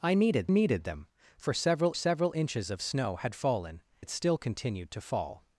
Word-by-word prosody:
I 175 +2 +4
needed 220 +2 +4
needed 210 +2 +4
them; 75 -5 -8 0.3
for - - -2
several 170 0 +3
several 170 0 +1
inches 125 -10 -2
of 100 -3 -6
snow 130 -9 -1
had 115 +5 -4
fallen, 90 - -2 0.2
it - - -17
still 170 -2 +1
continued 110 - -5
to - - -9
fall. - - -5
135 Hz, 185 wpm, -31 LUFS, -, 0.3 s, I